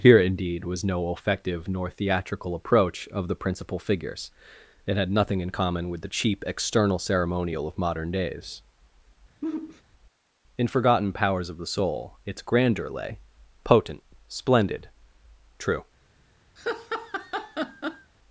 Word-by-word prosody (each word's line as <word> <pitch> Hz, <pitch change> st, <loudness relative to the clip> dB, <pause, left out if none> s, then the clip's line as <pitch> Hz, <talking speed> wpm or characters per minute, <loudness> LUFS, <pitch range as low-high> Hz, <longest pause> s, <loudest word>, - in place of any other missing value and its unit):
Here, 125 Hz, -3 st, +13 dB
indeed, 90 Hz, -2 st, +1 dB
was 90 Hz, 0 st, -3 dB
no 90 Hz, -3 st, 0 dB
effective 90 Hz, -2 st, -2 dB
nor 90 Hz, -2 st, -3 dB
theatrical 95 Hz, -3 st, -1 dB
approach 85 Hz, -, +3 dB
of 95 Hz, -3 st, -4 dB
the 95 Hz, -, -1 dB
principal 95 Hz, +2 st, -4 dB
figures. -, -, -3 dB, 0.6 s
It 100 Hz, 0 st, +1 dB
had 95 Hz, -2 st, +1 dB
nothing 100 Hz, -2 st, +3 dB
in 90 Hz, +1 st, -5 dB
common 90 Hz, -2 st, -1 dB
with 85 Hz, -1 st, -6 dB
the -, -, -7 dB
cheap 100 Hz, +1 st, 0 dB
external 100 Hz, -5 st, +2 dB
ceremonial 90 Hz, -3 st, 0 dB
of -, -, -12 dB
modern 85 Hz, -2 st, -1 dB
days. 90 Hz, -1 st, -4 dB, 2.0 s
In 120 Hz, -, +3 dB
forgotten 120 Hz, -5 st, +4 dB
powers 95 Hz, -3 st, +1 dB
of 85 Hz, -, -14 dB
the 85 Hz, -, -8 dB
soul -, -, -2 dB
its -, -, -7 dB
grandeur 120 Hz, 0 st, +3 dB
lay, -, -, -8 dB, 0.4 s
potent, -, -, +5 dB, 0.3 s
splendid, -, -, +2 dB, 0.7 s
true. -, -, -1 dB
95 Hz, 120 wpm, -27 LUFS, 90-100 Hz, 2.0 s, Here